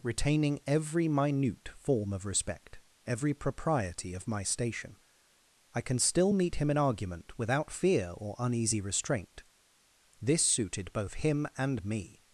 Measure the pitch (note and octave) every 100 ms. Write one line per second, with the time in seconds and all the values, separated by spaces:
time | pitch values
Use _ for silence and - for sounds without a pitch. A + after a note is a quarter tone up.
0 | B2 - C#3+ D3+ D3 C#3+ - D3+ D3+ E3
1 | E3 D3 C#3+ C#3 C3 - - - - B2
2 | G2+ G2 G2+ F#2 - E2+ - - _ _
3 | - A#2 D3 C#3+ C#3+ - E3 D3 F#2 -
4 | F#2 F2+ A2+ G#2+ F#2+ - A#2+ - - G#2
5 | _ _ _ _ _ _ _ A#2+ - B2
6 | - E3+ F#3+ G3+ F3 - D3 D3 C#3+ A2
7 | G2 E2+ - - A2+ C#3 D#3 - F3+ D#3+
8 | F2+ F2 G#2 G2 B2 A#2 A2 G#2+ G2 -
9 | - B2+ E2+ - - _ _ _ _ _
10 | _ - G#2+ D#3 - - G2 - F#2 A2
11 | G2 - D#3 D3 D3 - C3+ B2 G2 A2
12 | F2+ - _